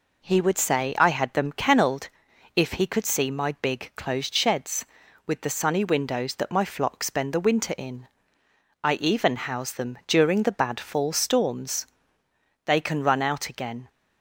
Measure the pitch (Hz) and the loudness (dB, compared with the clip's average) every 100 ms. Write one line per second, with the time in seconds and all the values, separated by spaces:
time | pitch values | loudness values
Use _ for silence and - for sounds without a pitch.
0 | _ _ - 185 180 190 - 131 131 - | _ _ 0 2 4 0 0 0 0 2
1 | 170 139 127 - 143 - - 269 143 135 | 2 4 0 0 -2 -2 4 6 4 0
2 | - _ _ _ _ - 160 - 190 220 | -10 _ _ _ _ -2 0 0 -2 0
3 | - - 135 139 143 147 135 127 - - | -2 -2 -2 -2 -4 -2 -4 -4 -10 -10
4 | - 131 139 - 240 165 - - - _ | -4 -4 -2 0 2 0 -2 -8 -8 _
5 | - _ - - 147 - 160 170 202 147 | -20 _ -6 -4 -4 -2 0 0 2 0
6 | 135 123 131 - 147 180 196 - 139 - | 0 -4 -4 -4 -2 0 -2 -2 -2 -2
7 | - - 139 160 196 226 - - 131 127 | -4 -4 -2 0 2 2 0 -6 -8 -12
8 | 127 _ _ _ _ _ _ _ 147 147 | -16 _ _ _ _ _ _ _ -2 0
9 | 156 226 - 123 - 123 131 - 123 127 | 2 2 2 0 -4 -6 -6 -6 -8 -8
10 | - 165 156 196 214 196 127 120 - 151 | 2 4 4 4 0 0 -2 -2 -4 -2
11 | 143 160 - 254 165 123 131 - - _ | 0 -2 2 2 2 -2 -6 -8 -8 _
12 | _ _ _ _ _ _ - 151 - 156 | _ _ _ _ _ _ 0 0 0 0
13 | 139 135 135 139 - - 123 117 131 _ | 2 2 0 -2 -6 -8 -10 -10 -14 _
14 | _ _ | _ _